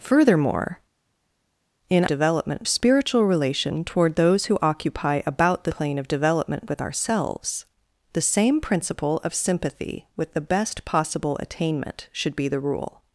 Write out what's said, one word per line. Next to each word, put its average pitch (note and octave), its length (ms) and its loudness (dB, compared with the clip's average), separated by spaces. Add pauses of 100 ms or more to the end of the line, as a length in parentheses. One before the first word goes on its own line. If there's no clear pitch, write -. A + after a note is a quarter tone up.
Furthermore, F#3+ 760 4 (1080)
in F3+ 180 4
development D3+ 600 0
spiritual B3+ 600 2
relation D#3 600 0
toward E3 300 0
those F3 320 2
who G3+ 160 0
occupy D3 640 -2
about E3+ 380 0
the E3 80 -2
plane D3 300 -4
of C3+ 100 -8
development D#3 600 0
with D3 120 -4
ourselves, - 840 -4 (480)
the E3 80 0
same B3 400 2
principle D#3+ 600 -2
of - 100 -4
sympathy - 840 -4
with D#3+ 160 -6
the D#3+ 80 -2
best F#3+ 440 -4
possible D#3 540 -2
attainment - 720 -4
should - 240 -4
be C#3 140 -2
the C#3 100 0
rule. - 440 -4 (120)